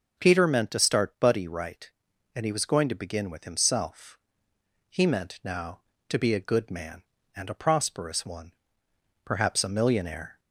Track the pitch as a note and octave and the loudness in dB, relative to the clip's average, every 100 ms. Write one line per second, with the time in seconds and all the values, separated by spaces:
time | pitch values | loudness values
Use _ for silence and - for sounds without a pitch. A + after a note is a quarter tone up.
0 | _ _ F#3 F#3 F3 B2+ A2 A2+ - A2 | _ _ 6 6 6 2 0 0 2 2
1 | G2+ _ B2 G#2+ F2 E2+ E2+ - - _ | 0 _ 4 4 -4 -6 -8 -12 -20 _
2 | _ _ _ B2+ A2 G#2 - D3 D3 G#2+ | _ _ _ -6 -4 -4 2 2 2 -4
3 | F#2+ G#2+ G2 D#2 - E2+ - A#2+ D#2 - | -4 -4 -4 -8 -10 0 2 2 -4 -8
4 | - - _ _ _ _ _ _ _ - | -20 -20 _ _ _ _ _ _ _ 2
5 | F3+ A2 F2+ - G2 F2 E2+ F#2 _ _ | 2 2 -4 -10 -8 -6 -8 -12 _ _
6 | _ A#2+ A#2+ G#2 - A2+ G#2+ F2 D#2+ D#2+ | _ 0 0 0 0 -2 -2 -10 -10 -14
7 | _ _ _ - F#2+ G#2+ - D#3 - - | _ _ _ -14 -12 -2 0 0 -2 -8
8 | E2+ - G2+ E2+ E2+ _ _ _ _ _ | -8 -8 -8 -12 -14 _ _ _ _ _
9 | _ _ - G#2 G2+ - G2 G2+ A#2+ A2+ | _ _ -6 0 0 0 -2 0 2 2
10 | E2 D#2 E2 - _ | -2 -8 -12 -18 _